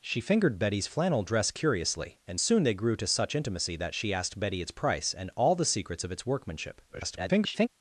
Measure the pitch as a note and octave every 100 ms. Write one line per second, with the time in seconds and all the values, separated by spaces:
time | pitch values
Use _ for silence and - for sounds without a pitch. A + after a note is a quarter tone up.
0 | - - - A3 F3+ F#2+ G#2 G2+ - -
1 | F3+ C3+ F#2+ A2+ G2+ - D#3 G2+ D#2+ E2
2 | - - - F2+ - A3+ C#3 F#2+ A#2 A2
3 | G2+ - G#2 D3 C#3 F2+ - E2+ E2+ -
4 | G#2+ F#2 F2+ G2+ G2+ F#2+ E2 - D3 F2
5 | - - F#2 - C3 F3+ E3 G#2+ - F2
6 | F2+ F#2 A#2+ C3+ - D#2+ - - _ -
7 | - - - G3+ G3+ - A#3+ _